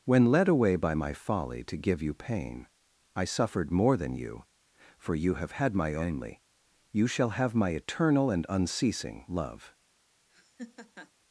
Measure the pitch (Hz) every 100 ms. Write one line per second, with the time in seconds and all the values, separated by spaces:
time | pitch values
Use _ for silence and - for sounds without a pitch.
0 | - 127 120 151 190 151 107 90 82 78
1 | 73 - - 104 65 60 62 85 95 85
2 | 76 73 - 110 64 62 60 _ _ _
3 | _ - 92 - 113 101 73 87 117 120
4 | 69 64 58 57 - _ _ _ - _
5 | - 80 87 85 78 - 135 98 78 76
6 | 85 71 57 - _ _ _ _ _ 104
7 | 117 - 120 104 127 113 95 80 - -
8 | 160 139 135 90 82 95 87 - 120 -
9 | 64 53 - 87 67 55 - _ _ _
10 | _ _ _ _ _ _ 233 - 226 -
11 | 151 _ _